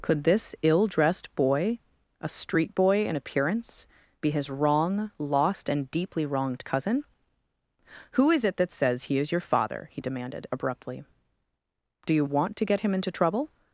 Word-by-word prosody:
Could 155 Hz, -3 st, 0 dB
this 180 Hz, +8 st, +2 dB
ill 160 Hz, +7 st, +5 dB
dressed 160 Hz, -2 st, +1 dB
boy 145 Hz, -, +2 dB, 0.4 s
a -, -, -6 dB
street 165 Hz, -3 st, -1 dB
boy 195 Hz, +3 st, +4 dB
in 165 Hz, -, -2 dB
appearance 145 Hz, -, -3 dB, 0.3 s
be 150 Hz, -, +1 dB
his 145 Hz, -2 st, -2 dB
wrong 155 Hz, +9 st, +1 dB
lost 150 Hz, +5 st, 0 dB
and 145 Hz, -2 st, -1 dB
deeply 165 Hz, 0 st, -2 dB
wronged 135 Hz, -2 st, -3 dB
cousin? 210 Hz, -, -1 dB, 1.1 s
"Who 275 Hz, +5 st, +5 dB
is 310 Hz, -9 st, +3 dB
it 195 Hz, -3 st, 0 dB
that 180 Hz, -1 st, +1 dB
says 125 Hz, +1 st, 0 dB
he 140 Hz, -, -1 dB
is 145 Hz, +2 st, -1 dB
your 175 Hz, 0 st, +1 dB
father?" 170 Hz, -, -1 dB
he 140 Hz, -, -9 dB
demanded, 130 Hz, 0 st, -7 dB
abruptly. 125 Hz, 0 st, -5 dB, 1.0 s
"Do 160 Hz, -, +2 dB
you 155 Hz, -1 st, +4 dB
want 145 Hz, +9 st, 0 dB
to 220 Hz, -, 0 dB
get 205 Hz, 0 st, +1 dB
him 210 Hz, -3 st, +1 dB
into 190 Hz, 0 st, -1 dB
trouble?" 210 Hz, -, 0 dB
160 Hz, 165 wpm, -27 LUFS, 140-195 Hz, 1.1 s, ill